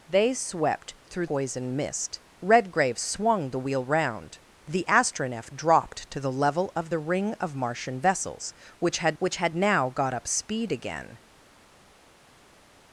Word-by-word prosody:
They 210 +7 +4
swept 185 -10 -2
through 175 -1 -4
poison 130 -4 -3
mist. 145 - -3 0.2
Redgrave 180 - +4
swung 205 - +1
the 130 - -4
wheel 135 0 -2
round. 130 - -1 0.3
The 175 +3 -2
Astronef 145 - +2
dropped 155 +2 +3
to 145 - -6
the 135 -1 -2
level 145 +8 +1
of 170 0 -4
the 170 - 0
ring 180 +7 -1
of 180 -5 -5
Martian 130 0 -5
vessels, 190 +7 0 0.3
which 175 0 +1
had 160 -4 +1
which 185 +1 -1
had 170 -3 0
now 185 -8 +3
got 130 -1 -1
up 120 - -7
speed 225 +2 -1
again. - - -7
160 Hz, 145 wpm, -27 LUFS, 135-185 Hz, 0.3 s, They